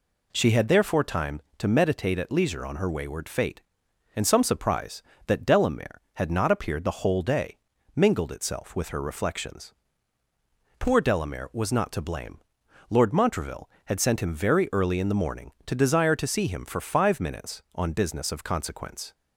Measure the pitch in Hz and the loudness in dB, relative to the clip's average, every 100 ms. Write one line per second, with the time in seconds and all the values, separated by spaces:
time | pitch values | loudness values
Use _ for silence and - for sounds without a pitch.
0 | _ _ _ - 120 113 110 185 208 160 | _ _ _ 0 4 4 6 4 4 0
1 | - 85 73 73 _ _ 104 120 165 143 | 0 -2 -2 -6 _ _ 2 4 2 0
2 | 98 90 - 156 170 73 65 73 92 76 | 0 -2 -2 0 -2 -4 -8 -4 -2 -2
3 | 71 78 78 - 95 - _ _ _ _ | -6 -8 -6 -2 -2 -4 _ _ _ _
4 | _ - 104 226 254 95 110 85 - - | _ -2 2 4 2 0 0 -2 -6 -16
5 | _ _ - - 92 185 135 64 50 - | _ _ -2 0 4 4 4 -2 -10 -18
6 | _ - 82 87 127 202 - 76 92 - | _ -6 -2 0 2 0 0 -2 -4 -2
7 | 101 92 85 139 - - _ _ _ - | 0 0 0 -2 -4 -12 _ _ _ 2
8 | 202 123 80 - - - - 92 82 76 | 2 2 -4 -6 -6 -6 -6 -6 -4 -4
9 | 71 - 90 - - - - _ _ _ | -6 -4 -4 -4 -12 -14 -20 _ _ _
10 | _ _ _ _ _ _ _ _ 247 254 | _ _ _ _ _ _ _ _ 4 4
11 | 139 95 73 64 67 113 104 120 95 - | 4 0 0 -6 -8 -4 0 0 0 -4
12 | 76 80 57 50 _ _ _ _ _ 117 | -6 -6 -8 -16 _ _ _ _ _ 4
13 | 110 156 240 - 69 - - _ - 101 | 6 4 2 0 -6 -8 -14 _ -6 0
14 | 131 113 87 78 101 175 190 98 90 90 | 0 2 -2 0 2 2 2 0 2 0
15 | 98 101 78 62 62 _ - 127 135 160 | 0 0 0 -4 -14 _ -6 2 4 4
16 | 160 156 139 - 185 80 62 92 - 147 | 2 2 0 -2 -2 -4 -6 -8 -2 2
17 | 196 196 80 62 - - _ - 87 80 | 2 2 -2 -4 -12 -16 _ -4 -2 0
18 | 92 73 - 76 - 82 - - - - | -2 -2 -6 -6 -4 -4 -4 -10 -12 -12
19 | - _ _ | -16 _ _